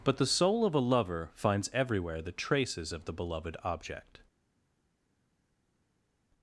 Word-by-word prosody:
But 135 -2 +3
the 140 - +3
soul 195 - +4
of 210 - +1
a 150 - +4
lover 110 - +1
finds 100 -3 +1
everywhere 95 -11 -1
the 90 - -8
traces 120 - -1
of - - -9
the - - -7
beloved 80 -2 -6
object. - - -7
105 Hz, 130 wpm, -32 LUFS, 85-135 Hz, -, soul